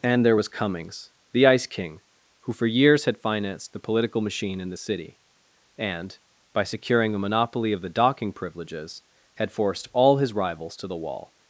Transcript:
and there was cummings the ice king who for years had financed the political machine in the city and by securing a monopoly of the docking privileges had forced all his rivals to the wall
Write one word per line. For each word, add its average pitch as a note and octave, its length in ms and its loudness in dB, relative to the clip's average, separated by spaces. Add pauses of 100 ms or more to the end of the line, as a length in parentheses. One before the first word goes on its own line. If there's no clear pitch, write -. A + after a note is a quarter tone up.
and B2 220 4
there A2+ 100 8
was G#2+ 140 2
cummings F#2 640 -8 (240)
the B2+ 120 6
ice C3 200 6
king D#2+ 340 -10 (420)
who A#2 120 -6
for A#2 120 -2
years C#3+ 380 6
had A2+ 140 0
financed G#2 560 -4
the - 80 -12
political A2+ 420 0
machine G2+ 380 -6
in F#2 100 -8
the F2+ 80 -10
city F2 420 -8 (600)
and F#2+ 400 -6 (340)
by G#2 120 0
securing A2 520 0
a G2 40 -4
monopoly A2+ 520 0
of G2 80 -2
the F2+ 100 -10
docking A2+ 440 0
privileges E2 680 -12 (340)
had G#2+ 160 -4
forced - 420 -2
all C3+ 240 6
his C3 160 0
rivals E2+ 440 -4
to G2 100 -10
the F2+ 100 -8
wall D2+ 380 -10 (140)